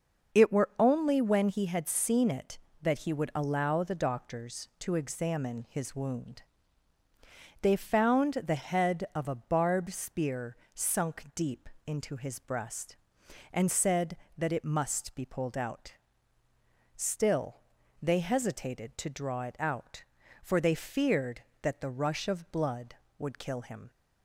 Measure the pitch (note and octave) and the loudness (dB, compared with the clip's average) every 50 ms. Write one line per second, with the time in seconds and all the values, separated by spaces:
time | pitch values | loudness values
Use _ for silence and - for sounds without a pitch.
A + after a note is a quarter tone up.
0 | _ _ _ _ _ _ _ G#3 A3 - G3 G3+ G3+ - _ - A3 B3 C#4+ D#4+ | _ _ _ _ _ _ _ 6 6 8 6 2 2 2 _ 4 6 6 6 6
1 | D#4+ D4 C#4 C4+ B3 G#3 G#3 G3+ G3+ G3+ - G#3 G3+ E3+ F3+ F3 D#3 - - - | 4 2 2 2 4 4 4 4 4 2 0 0 -2 0 -2 -2 -2 -2 -2 -2
2 | - - A3+ A#3+ B3+ G#3+ C#3 B2+ - _ - - - _ _ - D3+ E3 D3 - | 0 2 4 4 4 2 0 -2 -6 _ -18 -18 -18 _ _ -2 0 0 0 0
3 | - E3 D#3+ C#3+ D3+ - - D3+ D3 C#3+ C#3+ C#3+ C#3+ D3 D3+ E3+ F3+ F3 G3 D#3+ | 0 -4 0 0 -2 -2 0 -2 0 0 0 0 2 2 2 0 0 -2 -2 0
4 | D#3+ C3+ B2 A#2+ - - - A#2 A#2 A#2+ - - - _ _ _ - - F3 E3 | 0 0 0 -2 -6 -10 -10 -10 -10 -10 -12 -12 -14 _ _ _ -4 0 0 0
5 | C#3+ - - - E3+ E3 E3 D3+ C3+ B2 A#2+ A#2 A2+ _ - D3 B2+ - - C#3 | 0 -2 -6 -4 -2 -2 0 0 -2 -2 -4 -6 -8 _ -6 -6 -6 -6 -6 -6
6 | C3+ C3+ B2+ A#2+ - - B2 - - _ _ _ _ _ _ _ _ _ _ _ | -4 -4 -4 -6 -8 -12 -16 -18 -20 _ _ _ _ _ _ _ _ _ _ _
7 | _ _ _ _ - - - - - - - - - G3 G3 F#3+ - - - G#3+ | _ _ _ _ -20 -20 -20 -20 -20 -20 -14 0 2 2 2 2 0 0 2 4
8 | A3 A#3 B3 C4 C#4 D4 C4+ B3+ D#3+ D#3 D#3 C#3 - - F3+ F#3 F3+ F3+ F3+ E3 | 6 6 6 4 4 2 0 -2 0 0 -2 -2 -2 -2 2 2 4 2 2 0
9 | F#3 - _ D#3 C3+ C#3+ C3+ A#2+ - _ E3 E3 E3 F3 F3+ F#3+ F3 F#3 F#3 - | -4 -4 _ -4 -4 -4 -6 -8 -2 _ 2 4 4 4 2 2 0 -4 -8 -10
10 | - - _ F3 D#3+ C#3 B2+ B2+ B2 A#2 A#2+ _ - _ _ - - - - G3+ | -10 -6 _ -2 -2 0 -2 -4 -6 -8 -12 _ -20 _ _ -4 -2 0 0 0
11 | E3+ E3 D#3 - - D3 _ - E3 C#3+ B2 - _ - - - _ - D3+ D3 | 0 -2 -4 -8 -16 -12 _ -2 -2 -2 -2 -6 _ -20 -20 -12 _ -6 -6 -6
12 | - - D3 B2 B2+ C3+ A#2+ - _ - C3 A#2+ G#2+ - - - - - - _ | -4 -6 -10 -6 -6 -8 -8 -8 _ -6 -6 -6 -6 -6 -10 -10 -10 -12 -16 _
13 | _ _ _ _ _ - - - - - - - F#3 F3+ - - - G3 F3+ F3 | _ _ _ _ _ -20 -20 -20 -20 -6 0 2 2 2 2 2 2 4 4 2
14 | F3 E3 E3+ - - _ - - D#3+ E3 E3 E3 - D3+ D3+ D#3 C#3+ - - - | 2 0 -6 -14 -16 _ -6 -4 -2 0 0 0 0 0 0 0 0 0 -4 -6
15 | - - - - B2+ - - - C3 B2+ - C3+ B2 A2+ - - _ - - _ | -6 -8 -10 -10 -10 -8 -6 -6 -6 -4 -4 -4 -4 -4 -6 -10 _ -20 -20 _
16 | _ _ _ _ _ _ _ _ _ _ _ _ _ _ _ _ _ _ _ - | _ _ _ _ _ _ _ _ _ _ _ _ _ _ _ _ _ _ _ -6
17 | - - - - G#3+ G#3+ F3+ C3+ A2+ - - - _ _ _ _ _ _ _ - | -6 -6 0 2 4 4 4 2 0 -4 -12 -18 _ _ _ _ _ _ _ -4
18 | - D#3 E3+ F3+ E3+ F3 A#3+ C4+ B3 G3+ C3+ - - C3 B2+ - A2 C3+ - - | 0 2 2 2 2 2 0 2 2 -2 -4 -4 -6 -8 -6 -8 -10 -12 -12 -8
19 | - E3 C#3 - C#3+ C3+ B2+ B2 B2 B2 - - D#3 D#3 C3+ A2+ - - - - | -10 -8 -8 -6 -4 -4 -4 -4 -4 -6 -6 -2 -2 -2 -2 -4 -8 -14 -20 -20
20 | - _ _ _ _ - - - - - F#3 F3 D#3 E3 D#3+ - - - - - | -20 _ _ _ _ -20 -20 -20 -2 2 2 4 4 4 2 2 -2 -6 -2 0
21 | - - G#3 C#3+ C3 B2 A#2+ - - _ _ _ - D3+ C3+ _ - C3+ B2 B2+ | 2 4 2 2 0 -4 -8 -10 -16 _ _ _ -2 -2 -2 _ -8 -8 -2 0
22 | D3 D3+ D#3 - - - G3 E3+ E3 _ - D#3+ D#3 C#3 A#2+ A#2+ A#2+ A#2 - - | -2 0 0 -2 -2 -2 -2 -4 -4 _ -2 0 0 0 -2 -6 -10 -14 -18 -20
23 | _ _ _ _ D3 C#3+ A#2+ _ - D3 C3 B2 A2+ - A2+ G#2+ G2+ A#2+ _ _ | _ _ _ _ -6 -6 -6 _ -6 -6 -6 -6 -6 -10 -14 -14 -14 -18 _ _
24 | _ _ _ _ | _ _ _ _